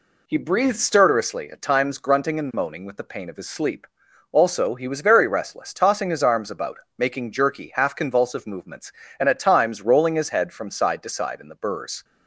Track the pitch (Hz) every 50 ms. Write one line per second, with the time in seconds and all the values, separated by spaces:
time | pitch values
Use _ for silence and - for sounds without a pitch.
0 | _ _ _ _ _ _ 160 147 123 143 180 220 269 269 220 - - - - 202
1 | 196 165 135 117 107 - - 92 76 73 80 _ - - 139 135 139 139 135 -
2 | - 135 139 139 143 160 156 156 151 135 120 107 90 80 76 85 92 101 98 -
3 | 110 _ - 107 92 85 82 - 92 - - - 156 135 - - - _ _ _
4 | _ _ _ _ _ _ - 143 175 180 - - 95 98 120 123 127 127 139 139
5 | 147 202 226 220 147 104 98 90 78 - - - - - - - 180 196 208 202
6 | 208 180 165 143 139 123 117 113 107 104 101 82 78 67 - - _ _ _ -
7 | 123 131 - 135 123 113 104 131 139 139 - - - - - 131 135 139 - -
8 | 165 135 123 123 123 123 - 127 - 110 101 92 - - 80 - - - _ -
9 | - - - _ 135 139 127 - - 190 185 143 117 113 110 95 98 110 123 147
10 | 160 165 160 160 151 - - 95 90 87 - - 113 101 - - 113 87 85 82
11 | - - - - 85 65 62 65 71 76 80 _ - 107 90 73 60 - - -
12 | _ _ _ _ _